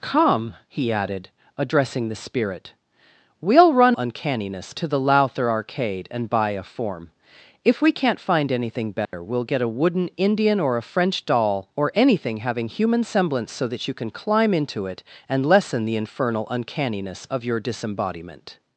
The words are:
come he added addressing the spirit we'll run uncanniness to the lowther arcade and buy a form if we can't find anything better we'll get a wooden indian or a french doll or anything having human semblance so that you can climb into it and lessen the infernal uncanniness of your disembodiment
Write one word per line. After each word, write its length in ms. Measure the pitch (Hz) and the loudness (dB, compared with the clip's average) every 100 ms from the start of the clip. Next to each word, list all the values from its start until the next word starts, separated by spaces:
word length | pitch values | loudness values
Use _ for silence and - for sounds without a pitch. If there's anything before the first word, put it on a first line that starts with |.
come 540 | - 285 320 131 113 - _ | 0 2 4 2 -2 -12 _
he 240 | - 120 | -4 0
added 360 | 107 98 98 92 _ _ - | 0 -2 -6 -10 _ _ -6
addressing 500 | 135 156 131 135 113 | 2 2 2 -2 -4
the 80 | |
spirit 580 | 107 - 127 104 90 - _ _ _ _ _ _ _ | -6 -6 -4 -2 -6 -14 _ _ _ _ _ _ _
we'll 320 | 165 277 349 | 4 8 8
run 240 | 254 247 240 | 6 4 4
uncanniness 760 | 123 - 151 123 98 95 - | -2 -4 -4 -2 -4 -6 -10
to 120 | - 160 | -8 -2
the 120 | 143 | 0
lowther 500 | 135 139 135 - 120 | 4 4 4 0 0
arcade 580 | 110 107 - 113 95 85 | 0 -4 -4 -4 -4 -6
and 180 | 120 113 | -6 0
buy 220 | 117 107 | 0 0
a 120 | 101 | -2
form 480 | 92 - 110 87 85 _ _ - - _ | -8 -6 -6 -6 -12 _ _ -20 -20 _
if 160 | 226 247 | 0 4
we 100 | 311 | 0
can't 280 | 311 254 196 | 2 -2 -2
find 340 | - 165 143 | 0 0 2
anything 380 | 123 117 123 110 | 0 -2 -4 -4
better 320 | 101 104 90 | -4 -6 -6
we'll 220 | 87 123 | -4 -4
get 180 | 117 139 | -2 -2
a 120 | 120 | -2
wooden 340 | 113 170 175 180 | 0 0 0 -4
indian 520 | - 196 214 214 208 | -2 0 2 2 2
or 160 | 143 120 | 2 0
a 60 | |
french 420 | - 185 185 185 | -2 0 0 -2
doll 440 | - 127 107 98 - | 0 2 2 0 -4
or 160 | - 147 | -2 0
anything 500 | 202 269 190 120 110 | 4 4 4 0 -4
having 240 | 123 120 117 | -4 -4 -4
human 340 | - 226 233 | -2 0 0
semblance 480 | 226 208 180 135 107 | 0 0 2 0 -4
so 160 | - 120 | -4 -4
that 200 | 117 - | -4 -6
you 80 | |
can 160 | 127 113 | -6 -8
climb 420 | - - 214 226 | -6 0 2 4
into 320 | 175 147 113 | 2 -2 -4
it 180 | 95 92 _ - - | -6 -8 _ -20 -4
and 200 | 135 139 | -2 6
lessen 400 | 196 - 127 110 | 4 4 -2 0
the 100 | 110 | -2
infernal 500 | 107 - 123 110 110 | -4 -2 0 0 -2
uncanniness 760 | 123 117 - 135 101 95 92 - | -4 -4 -4 -2 -2 -6 -10 -8
of 120 | 131 | -6
your 160 | 120 117 | -2 -4
disembodiment 1000 | 104 107 113 104 98 85 85 76 - - _ | -4 -6 -6 -4 -4 -6 -14 -16 -20 -20 _